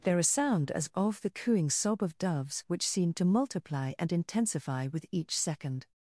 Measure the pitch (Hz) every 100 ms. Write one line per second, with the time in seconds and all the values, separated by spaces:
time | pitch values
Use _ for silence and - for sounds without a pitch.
0 | - 175 165 - 285 196 139 - 147 -
1 | 202 208 202 - - 220 151 - 208 214
2 | 185 - 190 151 139 - - 175 - 196
3 | 175 165 180 214 277 175 - 143 135 -
4 | 170 170 170 220 226 151 - 131 135 156
5 | - 180 156 - - 151 143 131 - _
6 | _